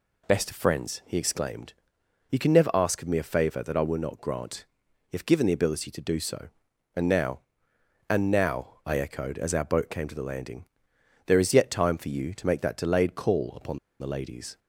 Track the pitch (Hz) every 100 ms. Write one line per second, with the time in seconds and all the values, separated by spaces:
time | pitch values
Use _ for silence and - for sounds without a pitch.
0 | _ _ - 98 - - - 73 62 -
1 | - 90 76 - 67 57 - _ _ _
2 | _ _ _ 131 151 160 156 95 87 -
3 | 82 82 76 85 80 65 60 78 78 80
4 | 80 - 78 64 62 - - _ _ _
5 | _ 85 - 165 110 85 82 80 - -
6 | 73 80 - - - _ _ _ _ 87
7 | 87 92 65 67 _ _ _ _ _ _
8 | _ 107 98 101 90 64 65 _ - 73
9 | 69 - 67 65 85 85 73 82 - -
10 | 73 76 67 67 64 60 - _ _ _
11 | _ _ - 92 90 123 - - 87 82
12 | 78 69 69 98 90 78 - - 85 90
13 | 90 - - 87 60 - - 73 _ _
14 | 67 69 65 60 - -